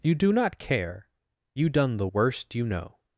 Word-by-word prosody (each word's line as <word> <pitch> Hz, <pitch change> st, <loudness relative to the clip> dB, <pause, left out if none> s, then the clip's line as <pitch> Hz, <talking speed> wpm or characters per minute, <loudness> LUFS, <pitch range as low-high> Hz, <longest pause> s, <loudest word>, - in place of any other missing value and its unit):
You 165 Hz, +2 st, +4 dB
do 195 Hz, +5 st, +4 dB
not 245 Hz, +1 st, +1 dB
care, 100 Hz, -, -3 dB, 0.4 s
You 155 Hz, +5 st, +2 dB
done 140 Hz, -7 st, +2 dB
the 100 Hz, -1 st, -1 dB
worst 105 Hz, +6 st, 0 dB
you 120 Hz, 0 st, -1 dB
know. 90 Hz, -6 st, -6 dB
125 Hz, 190 wpm, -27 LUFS, 100-155 Hz, 0.4 s, You